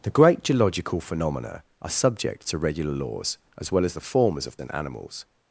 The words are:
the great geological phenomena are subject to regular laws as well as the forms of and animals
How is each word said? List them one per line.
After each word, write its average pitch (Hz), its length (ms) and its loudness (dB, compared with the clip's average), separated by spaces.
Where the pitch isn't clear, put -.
the - 60 -2
great 160 340 6
geological 95 560 2
phenomena 76 640 -4
are - 100 -8
subject - 580 -2
to 82 100 -4
regular 76 340 -2
laws 64 460 -6
as - 120 -8
well 92 140 4
as 87 80 -2
the 80 60 -10
forms 95 480 2
of - 120 -16
and 64 160 -10
animals 65 500 -8